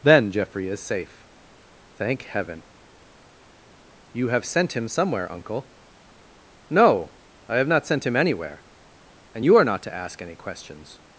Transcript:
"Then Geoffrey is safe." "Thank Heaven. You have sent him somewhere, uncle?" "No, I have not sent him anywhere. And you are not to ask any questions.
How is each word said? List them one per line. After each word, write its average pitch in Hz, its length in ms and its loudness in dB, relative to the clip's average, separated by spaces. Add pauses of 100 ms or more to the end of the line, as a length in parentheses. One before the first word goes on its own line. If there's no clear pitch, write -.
"Then 135 280 6
Geoffrey 95 360 -4
is 101 140 -6
safe." - 460 -8 (680)
"Thank 123 280 -4
Heaven. 85 400 -8 (1500)
You 120 180 -2
have 120 160 0
sent 175 280 -2
him 113 140 -4
somewhere, 110 440 -2
uncle?" 104 400 -10 (1000)
"No, 147 420 6 (360)
I 110 100 -2
have 135 100 2
not 156 180 2
sent 147 200 -2
him 120 100 0
anywhere. 92 480 -2 (680)
And 113 120 -6
you 185 120 6
are 208 80 6
not 104 200 -2
to - 100 -10
ask 90 280 -10
any 85 140 -12
questions. - 640 -16 (200)